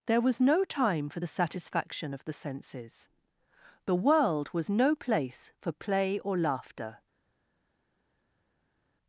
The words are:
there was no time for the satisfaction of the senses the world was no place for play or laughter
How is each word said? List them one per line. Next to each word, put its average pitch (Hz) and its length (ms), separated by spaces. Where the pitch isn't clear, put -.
there 233 140
was 247 200
no 302 240
time 170 440
for - 100
the 170 100
satisfaction - 880
of 139 140
the 156 80
senses - 760
the 185 100
world 196 560
was 170 180
no 254 280
place 143 640
for 175 100
play 196 480
or 190 180
laughter 127 640